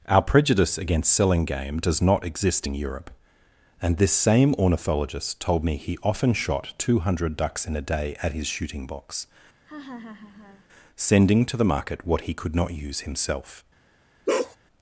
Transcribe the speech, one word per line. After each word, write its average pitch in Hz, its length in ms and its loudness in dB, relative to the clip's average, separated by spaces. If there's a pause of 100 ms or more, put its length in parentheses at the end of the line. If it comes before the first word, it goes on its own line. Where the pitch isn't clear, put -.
Our 95 140 6
prejudice 135 560 4
against 80 360 0
selling 90 320 4
game 71 340 -6
does 80 220 0
not 92 240 4
exist 87 420 -2
in 69 100 -4
Europe, 67 360 -8 (720)
and 90 160 2
this 98 140 4
same 127 420 4
ornithologist 76 880 0
told 85 240 0
me 78 120 0
he - 260 -8
often 107 300 0
shot - 460 -4
two 120 220 0
hundred 82 360 -2
ducks - 300 -4
in 80 100 -4
a 73 60 -4
day 76 400 -4
at 76 100 -2
his 73 140 -6
shooting 73 400 -8
box, - 400 -12 (1700)
sending 104 520 4
to - 100 -6
the 117 80 2
market - 400 -2
what 82 160 0
he 85 120 -8
could 80 220 -6
not 87 180 0
use 73 280 -8
himself. - 640 -8 (1160)